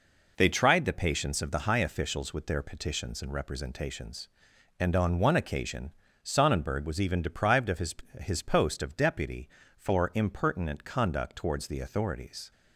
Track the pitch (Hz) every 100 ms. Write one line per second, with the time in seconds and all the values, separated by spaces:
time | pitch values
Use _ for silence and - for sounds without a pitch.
0 | _ _ _ - 95 - 127 175 113 -
1 | 87 69 71 69 73 73 104 117 87 -
2 | 80 73 69 76 - 76 - - - 76
3 | 62 60 69 71 - 67 67 - 73 -
4 | 55 - - _ _ _ _ _ 90 90
5 | 87 87 117 165 - 76 58 64 65 -
6 | _ _ - - 147 98 69 69 76 80
7 | 95 87 82 - 107 131 107 87 85 -
8 | - - - 85 - 175 82 - 71 -
9 | 151 - 69 62 65 - - _ - 95
10 | 87 110 104 - 156 95 82 71 - 135
11 | 107 69 62 - 87 71 - 69 67 101
12 | 107 64 - - - _ _